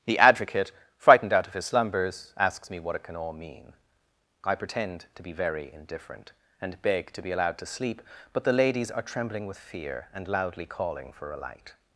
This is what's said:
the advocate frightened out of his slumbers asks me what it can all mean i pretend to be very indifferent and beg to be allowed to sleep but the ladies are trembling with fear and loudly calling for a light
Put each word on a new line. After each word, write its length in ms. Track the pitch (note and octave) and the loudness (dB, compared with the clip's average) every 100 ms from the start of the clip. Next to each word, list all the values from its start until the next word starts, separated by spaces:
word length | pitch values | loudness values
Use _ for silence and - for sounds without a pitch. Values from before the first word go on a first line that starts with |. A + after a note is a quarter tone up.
the 120 | - A2 | 0 8
advocate 540 | A#2+ A#2+ G#2 - F#2+ - _ _ | 10 10 0 -2 -4 -8 _ _
frightened 360 | - B2+ G#2 | 10 10 8
out 140 | G2 F2+ | 0 0
of 80 | |
his 120 | F#2+ | -8
slumbers 680 | - B2 A2+ F#2+ F#2 - - - | 0 0 0 0 -2 -4 -18 -2
asks 320 | F#2+ - - | -2 -2 -12
me 100 | F2+ | -10
what 160 | E2 | -8
it 80 | E2 | -8
can 140 | - E2+ | -10 -10
all 160 | E2 | -8
mean 400 | D#2 E2 C2 - - _ _ _ _ _ _ | -10 -14 -16 -20 -20 _ _ _ _ _ _
i 100 | F#2+ | -4
pretend 520 | G2 G2 A#2 G2+ E2+ - | -4 -4 -6 -6 -8 -14
to 80 | - | -16
be 100 | - | -14
very 400 | D#2+ F2 D#2 C#2+ | -4 -4 -4 -10
indifferent 600 | D#2 D#2 D#2+ - G1+ G#2+ _ _ _ | -16 -12 -12 -12 -18 -18 _ _ _
and 200 | F#2+ F2+ | -10 -4
beg 300 | G#2 F#2 - | -2 -2 -4
to 100 | - | -10
be 80 | F#2 | -6
allowed 280 | F2+ F2 E2 | -2 -2 -2
to 80 | E2+ | -12
sleep 340 | - B2+ - - - - | -6 -6 -6 -14 -20 -8
but 120 | B2+ | -2
the 80 | C3+ | 2
ladies 380 | B2+ C3 B2 A2+ | 4 2 2 -4
are 120 | A2+ | -6
trembling 440 | - B2+ A#2 G#2+ G2+ | -6 -6 -6 -6 -10
with 120 | F#2+ | -12
fear 500 | - F2+ C#2+ B1 - | -14 -10 -8 -8 -10
and 160 | F#2+ F#2 | -12 -4
loudly 380 | G2 F#2 E2+ E2+ | -2 -2 -6 -12
calling 460 | - F2+ C#2+ C2 | -6 -6 -6 -12
for 200 | - D2 | -14 -12
a 60 | C#2+ | -10
light 360 | C2 - - - _ | -12 -14 -20 -20 _